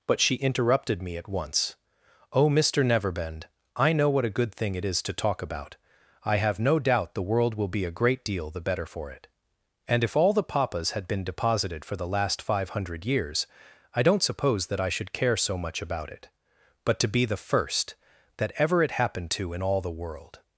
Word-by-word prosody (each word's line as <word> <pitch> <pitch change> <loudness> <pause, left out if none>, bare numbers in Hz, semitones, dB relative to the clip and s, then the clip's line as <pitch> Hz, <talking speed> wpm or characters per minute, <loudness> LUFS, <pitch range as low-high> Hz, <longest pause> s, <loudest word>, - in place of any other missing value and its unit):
But - - +2
she 130 - +6
interrupted 125 -5 +1
me 90 -2 -7
at 85 - -11
once. 90 -7 0 0.6
"Oh, 140 +4 +6
Mister 150 -1 +4
Neverbend, 90 -9 -1 0.3
I 150 +5 +4
know 145 -2 +4
what 140 -3 +2
a 110 - -4
good 120 -4 0
thing 100 -3 -3
it 90 - -4
is 95 -2 +1
to - - -4
talk - - -1
about. - - -9 0.5
I 105 0 +2
have 105 0 +1
no 140 +8 +4
doubt 125 - +1
the 105 - -3
world 115 +4 +1
will 105 -1 -1
be 95 0 -2
a 85 - -5
great 125 +7 +1
deal 90 -7 -4
the 90 - -8
better - - -2
for - - -9
it. - - -18 0.6
And 120 0 +2
if 115 - 0
all 185 +7 +6
the 210 -1 +2
papas 130 - -1
had 105 -4 -6
been 95 -1 -3
deposited 95 -4 -1
for 100 - -6
the 90 -2 -5
last 100 +1 0
five 100 -4 -2
hundred 90 -4 -6
years, 115 - 0 0.5
I - - +2
don't 185 +3 +5
suppose 110 -11 +2
that 100 -1 -3
I 95 - 0
should 90 - -4
care 125 -3 +2
so 95 0 +1
much 85 -2 -5
about - - -6
it. - - -17 0.6
But - - +2
to - - +4
be 125 +4 +3
the 105 -4 -2
first 80 - 0 0.4
that 110 - -2
ever 165 +3 +4
it 150 - +1
happened 90 -9 -2
to 90 -4 -3
in 90 - -6
all 95 0 +1
the 85 -3 -7
world! 85 -1 -11
105 Hz, 215 wpm, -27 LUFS, 90-125 Hz, 0.6 s, she